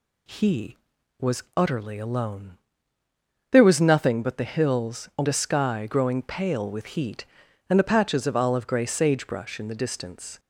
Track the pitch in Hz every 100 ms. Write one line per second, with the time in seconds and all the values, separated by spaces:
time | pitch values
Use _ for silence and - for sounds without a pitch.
0 | _ _ _ - 208 139 107 - _ _
1 | _ _ 127 127 - - 180 120 107 104
2 | 110 123 110 101 98 90 _ _ _ _
3 | _ _ _ _ _ 262 202 151 165 151
4 | 135 117 120 - 123 - 151 127 113 117
5 | - - 143 - - 151 135 110 110 139
6 | 127 127 - - 190 131 104 107 - -
7 | 123 - - _ _ _ _ 190 190 220
8 | 208 143 143 123 123 127 - 123 117 -
9 | 156 135 - 98 - - 107 110 127 -
10 | 90 87 - -